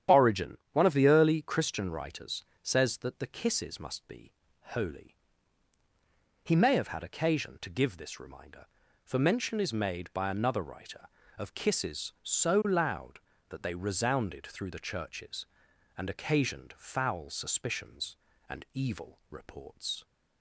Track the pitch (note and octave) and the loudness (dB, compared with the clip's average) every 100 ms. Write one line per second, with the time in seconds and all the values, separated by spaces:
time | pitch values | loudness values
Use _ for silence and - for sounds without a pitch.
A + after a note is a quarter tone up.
0 | - C#3 B2 F#2+ D2 - _ C#3+ F#3 C#3 | 10 10 10 4 -4 -8 _ 4 4 8
1 | C3+ D#3 D#3 D#3 - - D#3 - F#2+ D#2+ | 8 8 6 4 0 -2 -2 -4 -4 -4
2 | C#2+ - - - _ _ - C3 C3 - | -6 -10 -10 -12 _ _ 0 2 2 0
3 | - - C3 - A#3 - D#2+ - D#2 - | -8 -6 -10 -4 -2 -2 -6 -10 -10 -10
4 | - A#1 A1+ _ _ _ - A#2+ F#2+ C#2+ | -12 -20 -20 _ _ _ -8 -4 -4 -6
5 | - _ _ _ _ _ _ _ _ _ | -18 _ _ _ _ _ _ _ _ _
6 | _ _ _ _ - E3 A#3+ A#3 G#2+ E2 | _ _ _ _ 2 4 6 4 0 -8
7 | D#2+ - D#3+ D3+ - B1+ - F2 C3+ F2 | -8 -2 0 0 -4 -10 -8 0 0 0
8 | D2+ - C2+ C#2 C#2+ C#2 C2 _ _ _ | -14 -12 -14 -16 -20 -20 -20 _ _ _
9 | _ C3 D3+ A#3+ - A3 G3 A2 G2+ F2+ | _ 2 4 2 -2 -2 -2 0 -2 -2
10 | E2 F#2 F#2+ G2 A#2+ A2 D2+ B1+ - - | -6 -4 -2 0 0 0 -6 -12 -18 -20
11 | - _ - - G2 - - - E2+ D2 | -20 _ -20 -12 -10 -2 -2 -2 -6 -8
12 | - _ - - E3+ G3 G#3+ F3 D#3 E2 | -12 _ -6 -2 2 2 4 2 0 -4
13 | B1 - _ _ _ E2+ F#2 F2 G2+ F#2 | -10 -20 _ _ _ -8 -6 -4 -4 0
14 | A#2 C3+ G2+ C2+ - - F#2+ E2+ - F#2 | 2 2 -2 -6 -14 -10 -8 -8 -8 -8
15 | D#2 - - - - _ _ _ _ - | -8 -12 -12 -14 -14 _ _ _ _ -10
16 | F#2 F#2 - D3+ C3 C2+ C2 - - C3 | -8 -8 0 2 2 -4 -16 -20 -8 -4
17 | C3 F2+ C#2+ - - - A#2+ - - - | -2 -4 -8 -10 -6 -4 -4 -6 -10 -12
18 | - - _ _ _ C#2+ - C3 C3+ F#2+ | -12 -12 _ _ _ -14 -10 -4 -4 -4
19 | - - _ D2 - C#2+ C#2 _ - - | -8 -16 _ -16 -14 -16 -16 _ -10 -10
20 | - _ _ _ | -12 _ _ _